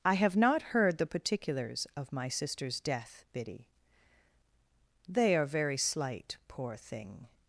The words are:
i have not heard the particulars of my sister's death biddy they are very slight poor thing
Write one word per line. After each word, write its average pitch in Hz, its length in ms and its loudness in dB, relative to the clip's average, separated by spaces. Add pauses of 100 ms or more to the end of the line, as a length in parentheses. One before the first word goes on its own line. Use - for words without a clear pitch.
i 190 80 6
have 190 220 4
not 269 260 4
heard 196 360 2
the - 80 2
particulars 135 800 -4 (100)
of 143 160 -8
my 127 160 -4
sister's 135 520 -6
death - 520 -6
biddy 117 360 -10 (1400)
they 196 280 4
are 151 100 4
very 143 320 0
slight - 600 -2 (100)
poor 120 280 -8
thing 107 520 -12 (200)